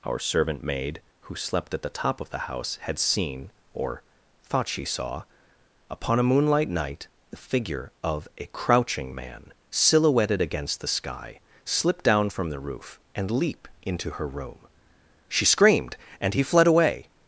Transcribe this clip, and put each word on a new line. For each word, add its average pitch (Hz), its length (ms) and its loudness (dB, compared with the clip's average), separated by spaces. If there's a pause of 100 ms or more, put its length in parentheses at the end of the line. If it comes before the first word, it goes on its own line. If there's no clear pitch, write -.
Our 60 160 -2
servant 78 440 0
maid, 71 380 -4 (200)
who - 140 -12
slept - 380 -4
at 80 100 -4
the 73 60 -4
top - 320 -4
of - 80 -10
the - 200 -8
house, 62 320 -6
had 78 160 -6
seen, 69 540 -4 (220)
or 65 300 -6 (380)
thought - 260 -2
she - 180 -6
saw, 64 380 -6 (640)
upon - 300 0
a 123 100 2
moonlight 147 400 2
night 76 380 -6 (220)
the - 80 -14
figure 78 540 -4 (120)
of 76 240 -2 (100)
a - 100 -10
crouching 120 680 2
man, 62 400 -14 (180)
silhouetted 120 720 4
against 78 400 -2
the - 60 -6
sky, 62 520 -8 (260)
slip - 360 0
down 104 280 4
from 87 200 -4
the 73 100 -6
roof 69 400 -10 (140)
and 98 160 -2
leap 131 380 -2 (140)
into 90 300 -4
her 76 160 -6
room. 65 400 -10 (600)
She - 180 0
screamed, 147 520 4 (240)
and 98 120 0
he 135 100 2
fled 165 240 6
away. 160 420 4 (180)